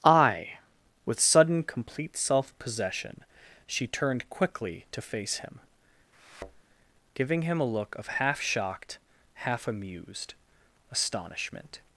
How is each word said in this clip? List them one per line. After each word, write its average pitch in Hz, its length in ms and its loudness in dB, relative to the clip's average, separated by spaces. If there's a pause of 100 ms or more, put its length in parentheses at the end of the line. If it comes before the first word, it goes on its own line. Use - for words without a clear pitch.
"I!" 143 440 6 (580)
With 117 140 -2
sudden, 165 440 8
complete - 540 -8
self - 420 2
possession 107 640 -6 (440)
she - 220 -2
turned 131 420 -2
quickly - 640 -4
to - 80 -8
face - 380 -6
him, - 220 -14 (1600)
giving 160 280 0
him 170 180 0
a 139 40 2
look 110 320 -4
of - 100 -12
half 139 340 0
shocked, - 580 -4 (360)
half - 320 -4
amused 98 680 -10 (580)
astonishment. - 880 -6 (180)